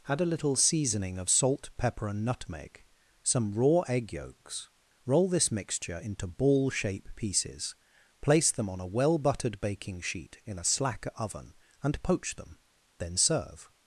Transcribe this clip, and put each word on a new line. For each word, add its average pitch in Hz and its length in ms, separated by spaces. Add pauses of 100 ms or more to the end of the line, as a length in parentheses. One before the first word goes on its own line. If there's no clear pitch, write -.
Add 143 120
a 180 60
little 151 300
seasoning 107 640
of 92 100
salt, - 480
pepper 120 300
and 104 180
nutmeg, - 600 (360)
some 110 300
raw 135 300
egg 123 300
yolks, - 580 (360)
roll 165 220
this 180 240
mixture 92 460
into 98 320
ball 135 420
shape - 460
pieces, - 580 (480)
place 156 300
them 104 180
on 92 100
a 92 60
well 135 320
buttered 131 420
baking 101 420
sheet - 440
in 98 120
a 87 60
slack - 420 (100)
oven 76 400 (260)
and 147 200
poach - 340
them, - 240 (400)
then 87 180
serve. - 540 (140)